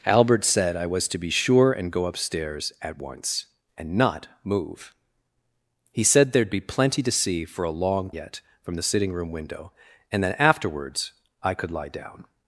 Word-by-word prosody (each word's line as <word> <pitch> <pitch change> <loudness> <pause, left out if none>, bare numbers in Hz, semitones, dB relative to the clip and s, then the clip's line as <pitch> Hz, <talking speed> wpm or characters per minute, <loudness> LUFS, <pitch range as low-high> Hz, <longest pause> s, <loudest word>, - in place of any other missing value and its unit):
Albert 120 -1 +5
said 90 -2 +3
I 85 0 -4
was 90 +1 0
to - - -3
be 85 -1 -7
sure 130 +9 +5
and 90 -8 -5
go 90 +1 -2
upstairs 80 -3 -5
at - - -9
once - - -5 0.3
and 85 +3 -8
not 125 -10 +1 0.2
move. 100 +1 -5 1.0
He 110 - -2
said 140 +4 +7
there'd 120 -6 +3
be 100 0 -3
plenty 135 +2 0
to 125 - -1
see 90 -5 +1
for - - -6
a 80 - -3
long 95 +3 -2
yet - - -12 0.2
from 85 -1 -8
the 85 - -7
sitting 100 -1 +1
room 85 -1 -7
window, 80 -2 -11 0.4
and 100 -2 0
then 95 +1 -1
afterwards 105 - +1 0.3
I - - -1
could 95 -2 -7
lie 75 -3 -7
down." - - -15
95 Hz, 185 wpm, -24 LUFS, 85-115 Hz, 1.0 s, said